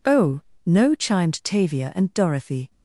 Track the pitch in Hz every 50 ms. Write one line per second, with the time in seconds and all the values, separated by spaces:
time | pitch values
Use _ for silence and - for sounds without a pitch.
0 | _ 269 285 277 190 143 135 147 _ - - - _ 175 170 196 240 285 311 _
1 | - - 214 185 175 160 156 - _ - 196 208 190 165 147 131 131 135 - 185
2 | 196 185 _ - 196 170 147 139 - - 139 131 127 - _ _